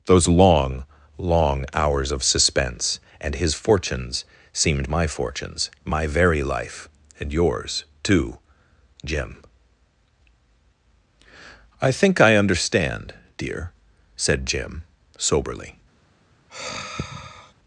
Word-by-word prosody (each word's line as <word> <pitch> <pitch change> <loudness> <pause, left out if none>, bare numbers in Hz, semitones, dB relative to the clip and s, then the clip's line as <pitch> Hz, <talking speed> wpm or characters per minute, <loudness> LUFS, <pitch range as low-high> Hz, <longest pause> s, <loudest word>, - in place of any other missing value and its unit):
Those 90 -2 +6
long, 75 -8 +5 0.3
long 80 -7 +1
hours 70 -3 0
of - - -4
suspense... 60 -3 +3 0.2
And - - -4
his 85 -3 0
fortunes 65 -3 -1 0.3
seemed 70 -5 +1
my 85 +2 0
fortunes 75 - -5 0.2
my 80 0 -2
very 80 0 +3
life 65 0 -6 0.3
and 70 - -8
yours, 85 +3 -1 0.2
too, - - +1 0.7
Jim." - - -6 2.4
"I 135 - +3
think 190 +8 +3
I 110 0 +9
understand, 95 -5 +1 0.2
dear," 85 +1 -8 0.4
said 65 - 0
Jim, 80 +5 -4 0.3
soberly. - - -2
80 Hz, 90 wpm, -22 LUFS, 70-90 Hz, 2.4 s, I